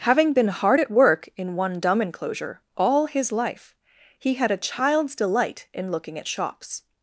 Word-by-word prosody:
Having 305 +5 +5
been 250 -4 +4
hard 200 - +3
at 305 - +1
work 210 -8 +5
in 180 -2 -7
one 185 -2 -2
dumb 185 +5 +2
enclosure 180 -7 -6 0.2
all 290 +4 +3
his 270 -6 -2
life, 235 +2 -4 0.4
he 265 -1 -1
had 245 -3 +1
a 200 - 0
child's 280 +8 0
delight 225 -1 -1
in 185 0 -6
looking 160 -2 -6
at - - -10
shops. - - -6
230 Hz, 180 wpm, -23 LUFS, 185-270 Hz, 0.4 s, Having